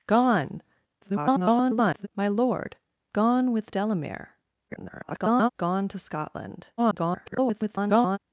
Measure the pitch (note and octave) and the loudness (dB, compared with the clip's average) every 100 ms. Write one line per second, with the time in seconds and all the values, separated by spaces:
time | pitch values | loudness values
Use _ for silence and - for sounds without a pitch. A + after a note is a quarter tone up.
0 | - A3 B3+ G3 C3 D3+ _ _ _ _ | 2 4 4 2 0 -8 _ _ _ _
1 | - G3+ B3 C4 F3+ A#3+ B3+ A3+ G#3+ C#3+ | -6 0 2 2 4 4 2 2 2 0
2 | G3+ - G3+ G3+ B3 F#3+ - - _ _ | -6 -4 -2 2 0 0 -6 -14 _ _
3 | _ G3+ A3+ B3 B3+ A3+ G#3+ F#3+ G#3+ F#3+ | _ 0 4 4 2 0 -2 -2 0 -2
4 | C#3+ - - _ _ _ _ - - - | -4 -8 -14 _ _ _ _ -14 -14 -14
5 | - - G3 A#3+ A#3 - F3 F#3+ G3 F#3+ | -12 -4 0 2 2 0 -2 0 -2 -6
6 | - E3 D3+ - - - - - A#3 G3+ | -8 -8 -8 -10 -12 -14 -14 0 0 2
7 | E3+ F#3 - - C4 G#3+ G#3+ - G#3 G#3+ | -2 -2 -6 -2 -2 0 -4 -2 2 2
8 | A#3+ G3 _ | 2 -2 _